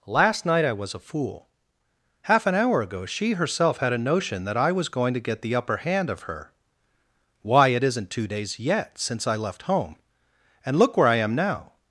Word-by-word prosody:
Last 215 Hz, -1 st, +3 dB
night 165 Hz, -1 st, +3 dB
I 140 Hz, -, +1 dB
was 100 Hz, -2 st, -8 dB
a -, -, -11 dB
fool. -, -, -7 dB, 0.8 s
Half 220 Hz, +2 st, +4 dB
an 190 Hz, -, +3 dB
hour 230 Hz, +4 st, +3 dB
ago 95 Hz, -2 st, -8 dB
she 215 Hz, -, -2 dB
herself 170 Hz, -3 st, +1 dB
had 125 Hz, -2 st, 0 dB
a -, -, 0 dB
notion 120 Hz, -, -1 dB
that 105 Hz, +1 st, -4 dB
I 165 Hz, -, +3 dB
was 180 Hz, -3 st, -2 dB
going 125 Hz, -1 st, -1 dB
to 125 Hz, -, -3 dB
get 115 Hz, -1 st, -5 dB
the 120 Hz, +1 st, -3 dB
upper 120 Hz, 0 st, -1 dB
hand 185 Hz, +3 st, -1 dB
of -, -, -7 dB
her... -, -, -11 dB, 0.9 s
Why, 130 Hz, +5 st, +7 dB
it 120 Hz, +1 st, +1 dB
isn't 120 Hz, -8 st, -1 dB
two 110 Hz, +1 st, -4 dB
days 105 Hz, -2 st, -6 dB
yet -, -, -2 dB
since 115 Hz, -3 st, -3 dB
I 110 Hz, -, 0 dB
left 105 Hz, -4 st, -7 dB
home!... -, -, -2 dB, 0.7 s
And -, -, -1 dB
look -, -, +5 dB
where -, -, +6 dB
I 115 Hz, -, +6 dB
am 110 Hz, -1 st, 0 dB
now!" 125 Hz, -, -2 dB
125 Hz, 210 wpm, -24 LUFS, 110-170 Hz, 0.9 s, Why